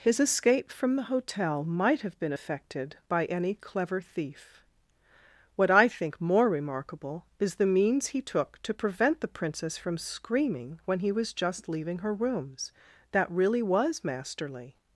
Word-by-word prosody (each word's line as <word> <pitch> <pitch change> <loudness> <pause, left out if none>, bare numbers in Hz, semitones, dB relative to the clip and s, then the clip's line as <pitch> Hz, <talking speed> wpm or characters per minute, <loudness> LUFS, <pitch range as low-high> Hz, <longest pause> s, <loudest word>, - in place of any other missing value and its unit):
"His 230 +1 +4
escape 260 -2 +4
from 260 -1 0
the 270 - -1
hotel 200 - -2
might 190 - +2
have 190 -4 -7
been 160 -4 -2
effected 140 -1 -7
by 170 -2 +2
any 180 +3 -1
clever 185 -2 -4
thief. 170 -6 -9 0.9
What 190 -1 +4
I 210 +5 +10
think 165 -5 -6
more 205 +7 +5
remarkable 145 +2 -5
is 200 -4 0
the 205 - +2
means 205 +8 +4
he 270 - -2
took - - -3
to 220 - -4
prevent 225 - +1
the - - 0
Princess 160 -1 -5
from 175 -2 -4
screaming 175 - -3
when 190 -1 0
he 200 +2 0
was 225 +2 -1
just 180 +1 -3
leaving 170 +2 -5
her 215 0 -2
rooms: 205 - -3 0.4
that 190 -3 +3
really 195 +7 +3
was 225 - +1
masterly. 130 -1 -7
185 Hz, 160 wpm, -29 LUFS, 160-225 Hz, 0.9 s, I